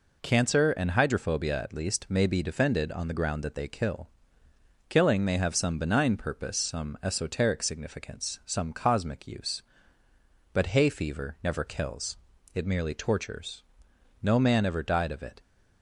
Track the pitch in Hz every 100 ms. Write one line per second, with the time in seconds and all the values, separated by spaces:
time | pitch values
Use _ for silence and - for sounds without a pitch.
0 | _ _ - 120 123 147 156 - 90 95
1 | 143 113 - 80 76 71 - 76 85 -
2 | - 95 98 92 82 - 139 104 78 82
3 | 82 82 80 76 76 69 73 - 110 -
4 | - _ _ _ - _ _ _ _ 151
5 | 175 101 98 92 90 - 90 82 80 113
6 | 147 101 - 73 69 - - 82 76 71
7 | 95 - 80 - 120 80 - 78 73 -
8 | - - - - - - 82 - 123 117
9 | 82 69 - - - - _ _ _ _
10 | _ _ _ _ _ 95 85 131 147 -
11 | 76 71 69 - 90 76 71 - 69 58
12 | - - _ _ _ 95 90 90 80 76
13 | - 101 - - - - _ _ - _
14 | _ _ 101 120 127 117 98 82 78 85
15 | 85 69 62 - _ _ _ _